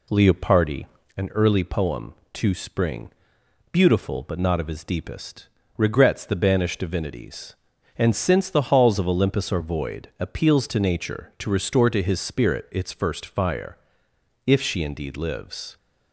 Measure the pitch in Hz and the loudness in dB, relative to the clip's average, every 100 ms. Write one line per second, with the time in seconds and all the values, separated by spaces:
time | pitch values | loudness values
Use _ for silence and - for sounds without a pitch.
0 | _ 101 98 87 - 92 80 69 - _ | _ 4 4 4 4 4 4 -4 -12 _
1 | _ - 95 107 107 101 87 - 92 67 | _ -10 -6 2 2 2 -2 -2 -2 -4
2 | 57 - _ - 107 90 - - 87 58 | -10 -18 _ -2 -2 -2 -6 -4 -4 -4
3 | 55 _ _ _ _ _ _ 175 185 110 | -12 _ _ _ _ _ _ 2 4 4
4 | - 67 71 80 92 87 78 80 - 85 | 0 -8 -6 -2 0 0 -2 -8 -6 -6
5 | - - - - _ _ _ - 107 117 | -6 -14 -16 -20 _ _ _ -2 0 6
6 | 127 - - 92 98 95 87 - 87 85 | 4 4 -6 2 4 4 0 -4 -4 -4
7 | 78 60 53 - - _ _ _ _ - | -6 -10 -14 -16 -18 _ _ _ _ 0
8 | 117 - - 185 - 151 127 135 120 98 | 0 2 2 2 2 -2 4 4 6 4
9 | 90 90 98 101 - 90 80 82 62 52 | 0 2 0 0 -2 -4 -2 -4 -4 -8
10 | - _ 92 - 156 143 - 113 98 87 | -16 _ -10 0 2 2 0 0 0 0
11 | - 62 - _ - 98 - 135 120 110 | -4 -12 -14 _ -2 -2 0 2 2 2
12 | 92 90 - - 107 64 - 92 - - | -2 -4 -4 -2 0 0 -6 -8 -8 -4
13 | 90 73 - - 90 64 50 - _ _ | -4 -4 -8 -4 -2 -4 -10 -18 _ _
14 | _ _ _ _ - 135 - 92 76 73 | _ _ _ _ 0 2 0 -4 -4 -6
15 | 69 69 80 62 50 - - _ _ _ | -10 -6 -6 -6 -12 -16 -16 _ _ _
16 | _ | _